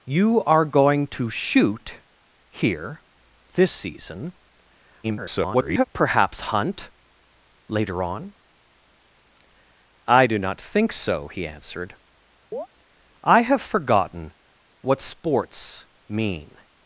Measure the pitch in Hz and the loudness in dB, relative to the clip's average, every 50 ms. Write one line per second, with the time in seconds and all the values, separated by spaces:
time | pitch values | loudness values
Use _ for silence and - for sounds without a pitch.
0 | _ - 139 170 202 220 233 220 - 143 160 156 160 147 131 143 139 143 143 143 | _ -2 0 2 2 4 2 2 4 4 4 4 4 4 4 6 6 6 4 2
1 | 143 - - - 123 113 - - - - - 269 240 110 107 113 _ - - - | 0 -4 -4 -4 -4 -4 -4 -6 -6 2 2 4 4 4 0 -4 _ -16 -18 -18
2 | _ _ _ _ _ _ _ _ _ _ - - 139 117 90 73 80 107 151 - | _ _ _ _ _ _ _ _ _ _ -6 -2 0 0 0 -2 -8 -12 -14 -16
3 | _ _ _ _ _ _ _ _ _ _ _ - 185 180 - - - 90 73 - | _ _ _ _ _ _ _ _ _ _ _ 2 2 2 2 -6 -8 -10 -10 -10
4 | - - - 92 123 180 - _ _ _ _ _ _ _ _ _ _ _ _ _ | -14 -14 -12 -12 -12 -12 -14 _ _ _ _ _ _ _ _ _ _ _ _ _
5 | - 113 107 104 101 - - - 85 90 104 123 127 139 170 220 262 _ _ - | -6 -6 -4 -4 -8 -6 -2 -2 -2 2 0 0 0 0 0 0 -2 _ _ 0
6 | 165 131 - 120 101 - - - - - - 104 107 160 202 - - - _ _ | 0 2 4 4 2 2 0 -8 -6 -2 0 0 0 -2 -4 -8 -14 -18 _ _
7 | _ _ _ _ _ _ _ _ _ _ _ _ _ - 110 107 107 101 92 90 | _ _ _ _ _ _ _ _ _ _ _ _ _ -4 -2 -2 -2 -2 -2 -4
8 | 92 87 92 107 170 202 - _ _ _ _ _ _ _ _ _ _ _ _ _ | -4 -4 -6 -8 -12 -16 -18 _ _ _ _ _ _ _ _ _ _ _ _ _
9 | _ _ _ _ _ _ _ _ _ _ _ _ _ _ _ _ _ _ _ _ | _ _ _ _ _ _ _ _ _ _ _ _ _ _ _ _ _ _ _ _
10 | _ - 120 127 131 113 110 104 95 95 95 - - - - 208 220 220 - - | _ 4 6 6 6 6 2 0 -2 -4 -6 -6 -12 -2 0 0 0 0 -2 -4
11 | - - 92 76 71 76 - 98 85 78 76 73 - - - 87 90 92 - _ | -2 -2 -2 -4 -4 -10 -8 -8 -8 -8 -10 -14 -16 -12 -10 -10 -10 -10 -12 _
12 | _ _ _ _ _ _ _ _ _ _ 440 523 679 _ _ _ _ _ _ _ | _ _ _ _ _ _ _ _ _ _ -12 -12 -12 _ _ _ _ _ _ _
13 | _ _ _ _ - 147 185 226 233 240 277 - - - - 196 147 120 113 101 | _ _ _ _ 4 4 6 6 6 4 0 0 0 -4 -4 -4 0 2 2 2
14 | 90 78 - 85 82 78 _ _ _ _ _ _ _ _ _ _ - 127 135 135 | 2 0 -6 -12 -12 -12 _ _ _ _ _ _ _ _ _ _ -2 -2 -2 -2
15 | - - - _ - 165 139 113 92 - - - - - - - - _ _ _ | -2 -10 -10 _ -4 0 0 0 -2 -4 -12 -14 -12 -14 -16 -18 -20 _ _ _
16 | _ - 104 110 113 104 90 78 71 60 - - _ _ _ _ _ | _ -8 -4 -2 -2 -2 -4 -6 -10 -16 -20 -20 _ _ _ _ _